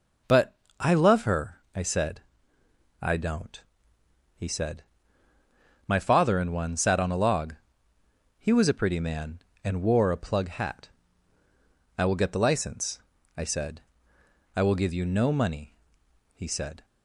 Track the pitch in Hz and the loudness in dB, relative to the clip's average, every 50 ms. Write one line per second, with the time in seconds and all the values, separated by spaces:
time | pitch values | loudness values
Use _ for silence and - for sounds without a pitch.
0 | _ _ _ _ _ _ 131 127 - - _ _ _ _ _ _ - 147 175 160 | _ _ _ _ _ _ 4 4 4 2 _ _ _ _ _ _ 2 4 4 6
1 | 156 196 226 220 - 113 92 78 73 - - _ _ _ _ 95 87 - - 95 | 8 6 6 6 4 0 0 0 -2 -6 -12 _ _ _ _ -6 -6 -2 0 -2
2 | 78 78 87 - _ _ _ _ _ _ _ _ _ _ _ _ _ _ _ _ | -2 -2 -4 -12 _ _ _ _ _ _ _ _ _ _ _ _ _ _ _ _
3 | 82 82 85 85 82 82 78 85 92 - - - _ _ _ _ _ _ _ _ | -2 -2 -2 -2 -2 -4 -6 -6 -10 -14 -18 -20 _ _ _ _ _ _ _ _
4 | _ _ _ _ _ _ _ _ 92 85 - - 80 78 80 80 - _ _ _ | _ _ _ _ _ _ _ _ -8 -8 -6 -6 -6 -6 -8 -12 -18 _ _ _
5 | _ _ _ _ _ _ _ _ _ _ _ _ _ _ _ _ _ - 98 95 | _ _ _ _ _ _ _ _ _ _ _ _ _ _ _ _ _ -2 -2 -2
6 | - - 120 160 180 123 98 90 90 87 85 85 82 85 85 85 - 107 92 90 | 2 4 4 4 4 2 2 0 0 -2 -4 -4 -4 -4 -4 -2 2 2 2 2
7 | 92 90 90 90 101 113 107 82 78 80 80 _ _ _ _ _ _ _ _ _ | 0 -2 0 0 2 2 0 0 -4 -6 -12 _ _ _ _ _ _ _ _ _
8 | _ _ _ _ _ _ _ _ _ 208 233 240 214 156 131 - 110 95 90 85 | _ _ _ _ _ _ _ _ _ 2 2 4 4 2 2 0 0 0 0 0
9 | 82 82 80 76 78 80 82 - _ _ _ _ - 101 95 90 90 107 120 120 | -2 -2 -4 -4 -6 -8 -12 -14 _ _ _ _ -6 -4 -4 -2 0 2 2 4
10 | 107 92 87 85 - - 110 98 95 87 - - - 73 - - - - _ _ | 2 2 0 -2 -4 -2 -2 -2 -2 -4 -6 -6 -6 -6 -6 -12 -18 -20 _ _
11 | _ _ _ _ _ _ _ _ _ _ _ _ _ _ _ _ _ _ _ - | _ _ _ _ _ _ _ _ _ _ _ _ _ _ _ _ _ _ _ -2
12 | 92 95 95 87 101 92 - 95 107 131 156 - - - - - - - - - | 0 0 2 0 0 -2 0 0 0 0 0 -2 -4 -10 -10 -8 -10 -10 -10 -12
13 | _ _ _ _ _ _ _ - 82 - - 80 73 76 78 - _ _ _ _ | _ _ _ _ _ _ _ -10 -8 -6 -4 -6 -6 -8 -10 -14 _ _ _ _
14 | _ _ _ _ _ _ _ _ _ _ _ 92 98 98 101 87 98 90 82 90 | _ _ _ _ _ _ _ _ _ _ _ 0 0 2 2 2 0 -2 -2 -2
15 | 90 90 92 101 117 139 151 143 123 90 78 73 73 - _ _ _ _ _ _ | -2 0 0 2 2 2 2 0 0 -2 -4 -6 -12 -16 _ _ _ _ _ _
16 | _ _ _ _ _ _ _ _ 95 80 - - 73 73 76 - _ _ _ _ | _ _ _ _ _ _ _ _ -8 -8 -6 -6 -6 -8 -10 -16 _ _ _ _